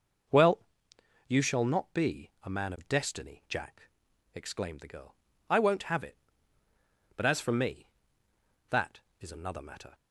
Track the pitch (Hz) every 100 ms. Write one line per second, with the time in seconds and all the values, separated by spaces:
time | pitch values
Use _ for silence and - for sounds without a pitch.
0 | _ _ _ 139 170 - _ _ _ -
1 | _ _ _ 127 139 127 120 165 - -
2 | 151 - - _ - 98 98 90 - 143
3 | - - 67 - _ - - - - _
4 | _ _ _ 90 - - 90 76 - 73
5 | 67 _ _ _ _ 190 208 196 - 170
6 | - _ _ _ _ _ _ _ _ _
7 | _ - 123 151 - 120 127 - - _
8 | _ _ _ _ _ _ _ 123 90 -
9 | _ _ 85 80 92 85 73 67 - -
10 | _